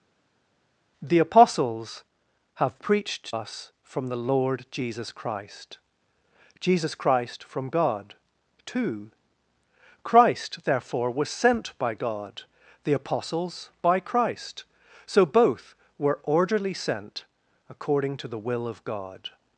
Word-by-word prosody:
THE 170 Hz, -1 st, +4 dB
Apostles 160 Hz, -, +5 dB, 0.5 s
have -, -, -1 dB
preached 205 Hz, -, -1 dB
us 110 Hz, -2 st, -8 dB
from 135 Hz, -3 st, -7 dB
the 125 Hz, -, -4 dB
Lord 130 Hz, +1 st, -1 dB
Jesus 120 Hz, -5 st, -6 dB
Christ -, -, -9 dB, 0.8 s
Jesus 180 Hz, -4 st, +1 dB
Christ 125 Hz, -4 st, 0 dB
from 135 Hz, -3 st, -7 dB
God. 125 Hz, -10 st, -1 dB, 0.5 s
Two 115 Hz, -, -4 dB, 0.9 s
Christ 235 Hz, -6 st, +5 dB
therefore 125 Hz, -4 st, -1 dB
was 145 Hz, +3 st, -2 dB
sent 240 Hz, -1 st, +2 dB
by 120 Hz, -3 st, -1 dB
God, 105 Hz, -2 st, -6 dB, 0.4 s
the -, -, 0 dB
Apostles 170 Hz, +1 st, -3 dB
by 175 Hz, +2 st, +4 dB
Christ; 240 Hz, -, -2 dB, 0.4 s
so 200 Hz, -3 st, +6 dB
both 230 Hz, +5 st, +3 dB, 0.2 s
were 145 Hz, -1 st, 0 dB
orderly 185 Hz, +5 st, +1 dB
sent, 105 Hz, -9 st, -5 dB, 0.5 s
according 140 Hz, -1 st, -2 dB
to 125 Hz, -, -10 dB
the 115 Hz, -2 st, -8 dB
will 120 Hz, +1 st, -4 dB
of 115 Hz, -, -9 dB
God. 95 Hz, -3 st, -9 dB
135 Hz, 110 wpm, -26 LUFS, 120-180 Hz, 0.9 s, so